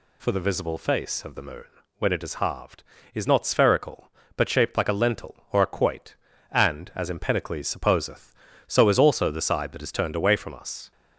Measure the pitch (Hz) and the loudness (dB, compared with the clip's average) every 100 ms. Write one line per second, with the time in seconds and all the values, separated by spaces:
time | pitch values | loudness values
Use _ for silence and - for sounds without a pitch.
0 | _ _ - 95 92 90 82 80 - 127 | _ _ -2 0 0 -2 -4 -4 -2 -2
1 | 67 - 85 69 69 62 - _ _ _ | -2 -8 -8 -12 -12 -14 -16 _ _ _
2 | 101 87 82 - 92 67 62 - _ - | 0 0 -4 -2 -2 -2 -14 -20 _ -20
3 | - 110 101 143 - - 135 87 - - | -10 -6 2 2 2 2 4 4 -2 -14
4 | _ _ _ - 117 - 117 - 104 101 | _ _ _ -4 0 2 2 0 -2 0
5 | 120 110 - - _ 101 95 - 104 65 | 0 -2 -10 -18 _ 0 0 2 0 0
6 | - _ _ _ _ 131 98 76 85 - | -18 _ _ _ _ 2 2 0 -10 -6
7 | 87 85 - 110 - 80 71 - 107 90 | -6 -4 -2 -2 -2 -6 -6 -2 2 2
8 | - - - _ - - _ - 107 98 | 0 -14 -20 _ -20 -20 _ 4 6 6
9 | 147 - 87 78 - 80 73 73 73 - | 4 4 -2 -2 -2 -2 -4 -10 -8 -4
10 | 82 82 95 104 - 67 - - - _ | -4 0 0 0 -2 -12 -14 -14 -16 _
11 | _ | _